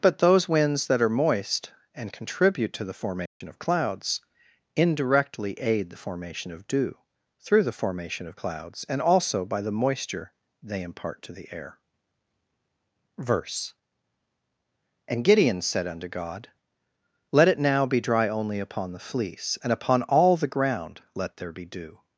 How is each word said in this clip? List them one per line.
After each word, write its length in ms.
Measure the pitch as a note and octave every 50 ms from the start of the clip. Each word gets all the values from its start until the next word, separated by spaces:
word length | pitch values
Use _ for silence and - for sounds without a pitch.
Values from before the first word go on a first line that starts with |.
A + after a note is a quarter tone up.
But 160 | - F#3 -
those 320 | - F3+ F3 F#3 F#3+ F3+ -
winds 380 | D#3+ D#3 D3+ D3 D3 C#3+ -
that 140 | - C3+ A#2+
are 80 | A#2+ A2
moist, 600 | A2+ B2 D3+ E3 B2 G2+ G2 - - - - - - _ _ _ _
and 180 | - A#2 G2+
contribute 640 | - - A2 - - - F#3 G3 F#3+ - A2+ G2+ -
to 100 | - A2
the 100 | F#2+ F#2
formation 540 | - - G#2 F#2 F2+ F2+ - _ _ -
of 120 | E2 - _
clouds, 640 | - - F3 E3+ C#3+ G#2+ F#2+ G2 - - - - _ _ _ _ _ _ _ _ _ _ _
indirectly 800 | D3+ E3+ F3 D#3 C#3+ C#3 B2+ C3+ C#3 C#3 - - - G#2 G2+ - -
aid 320 | C3 A2+ A2+ G#2+ F#2+ F2
the 60 | F2
formation 540 | - - - F2+ F2 F2 E2+ D#2+ - - F2+
of 160 | E2+ E2+ G2+
dew 300 | - - C#3 B2+ E2+ - _ _ _ _ _ _ _ _ _
through 240 | _ - G#3 A3 F#3
the 80 | B2+
formation 560 | - - - G2 F2+ F2+ E2+ E2+ - - F2+
of 100 | E2 -
clouds, 500 | - - F#2 E2 D#2 D#2+ E2+ - - - -
and 120 | C3+ C#3
also 440 | - E3 F#3 F#3 - - - G2+ F2+
by 160 | G2 A2 G2+
the 100 | G2+ G#2+
moisture 600 | G#2 G#2+ B2 C3+ C3+ - - - - E2+ E2 - _ _ _ _ _ _
they 220 | - G#2 G#2 F#2+
impart 400 | F2+ F2 E2+ - - E2+ - _
to 100 | - -
the 200 | F2 F#2+ E2 -
air. 260 | - E2 C#2+ D2+ - _ _ _ _ _ _ _ _ _ _ _ _ _ _ _ _ _ _ _ _ _ _ _ _ _ _ _ _
Verse: 580 | - C3+ A#2 A2+ E2+ - - - - - - _ _ _ _ _ _ _ _ _ _ _ _ _ _ _ _ _ _ _ _ _ _ _ _ _ _ _ -
"And 160 | A2+ A#2 A#2+
Gideon 360 | E3+ G#3+ G#3+ F3 B2 F#2+ F2+
said 260 | - - - G2+ F2
unto 200 | F2 E2 E2 F2+
God, 420 | F2 - F2+ F2 E2+ E2+ G#2 A#2+ _ _ _ _ _ _ _ _ _ _ _ _ _ _ _ _ _
Let 160 | - C#3 E3 F#3
it 100 | F3 -
now 260 | C#3+ C#3+ C#3 C#3 C#3
be 160 | B2+ C3 A#2+
dry 280 | A#2 - A#2 A2+ A2+ G2+
only 300 | G#2+ A2 G#2+ G#2+ G#2 G2+
upon 340 | G2 - - A2 F#2+ F2+
the 120 | F2+ F2 -
fleece, 520 | - - B2+ A2 F2 - - - - - -
and 100 | - B2
upon 300 | A#2 - - - B2+ B2
all 340 | - - C#3 D3 F3 F#3 F3+
the 100 | D#3+ D#3+
ground 540 | C3 - C#3 C3+ C3+ B2 F#2 E2 E2 E2+ - _ _
let 240 | _ F#2+ F#2 E2+ _
there 160 | - F#2 E2+
be 120 | D#2+ F2+ F2+
dew." 340 | F2 - F#2 E2+ D#2 F2 _ _ _ _